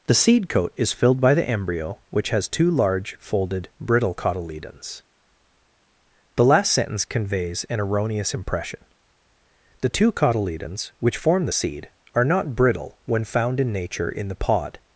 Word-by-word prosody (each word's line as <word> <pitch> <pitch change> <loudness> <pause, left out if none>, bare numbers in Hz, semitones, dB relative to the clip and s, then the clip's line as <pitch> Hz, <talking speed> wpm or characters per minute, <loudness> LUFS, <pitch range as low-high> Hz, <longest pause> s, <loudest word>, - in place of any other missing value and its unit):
The - - +5
seed 230 -6 +6
coat 90 -1 0
is 120 -3 +1
filled 130 +2 +3
by 130 +1 +7
the 170 - +1
embryo, 90 -9 -4
which - - -2
has - - 0
two 165 +2 +2
large, 95 - 0
folded, 95 -3 -3
brittle 120 - +1
cotyledons." 85 -5 -6 1.3
The 120 - +5
last 155 +9 +6
sentence 105 -2 +1
conveys 100 -6 -3
an 120 -3 -4
erroneous 105 +1 -1
impression. - - -6 1.0
The 130 - +1
two 220 - +3
cotyledons, 100 - -2
which 120 0 +1
form 170 +1 +2
the - - -2
seed, 75 - -2 0.3
are 120 +1 +4
not 160 -4 0
brittle 125 0 +1
when 115 -1 -1
found 120 +4 -1
in 125 -5 0
nature 90 -2 -4
in 105 -2 -6
the 95 - -7
pod. - - -2
110 Hz, 155 wpm, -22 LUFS, 95-130 Hz, 1.3 s, by